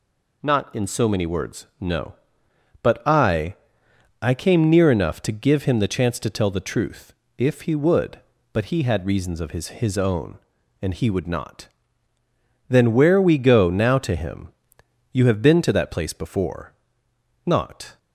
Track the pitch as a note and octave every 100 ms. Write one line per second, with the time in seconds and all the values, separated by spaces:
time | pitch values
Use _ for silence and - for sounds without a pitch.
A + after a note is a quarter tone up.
0 | _ _ _ _ C#3+ C#3+ - A#2+ F#2+ -
1 | A2+ G2 E2+ E2+ A#1 - - _ F2+ E2
2 | - - _ _ _ _ _ _ B2 A2
3 | D3 D3+ A2+ E2 D#2+ - _ _ _ _
4 | _ _ A#2+ B2+ G3 F3 D#3 E3 E3 A2
5 | E2 - - G#2+ C3 D3 C#3+ A#2+ G2 -
6 | B2 - A2+ - G#2 F#2+ - - F#2+ -
7 | - _ _ - C3 - - D3+ D3+ D3
8 | - - _ _ _ A2+ G2+ E3+ B2+ G#2
9 | F#2 G2 F2+ E2 D#2+ E2+ - - A2 G2
10 | F#2+ F2+ G#1+ G1+ _ _ _ _ F#2+ F2
11 | A#2+ F#2 E2+ E2+ A#1+ - - _ _ _
12 | _ _ _ _ _ _ _ B2+ A#2+ A2+
13 | D#3 G3 F#3 D3+ B2+ A#2+ F2+ F#2 A#2 C3
14 | - E2 D#2 G1+ - _ _ _ _ _
15 | _ B2+ B2 G#2 C3+ E3+ D#3 F#2+ D2 -
16 | D#2 - D#2+ G2 E2+ G1+ - _ _ _
17 | _ _ _ _ - C#3+ C#2 - - _
18 | _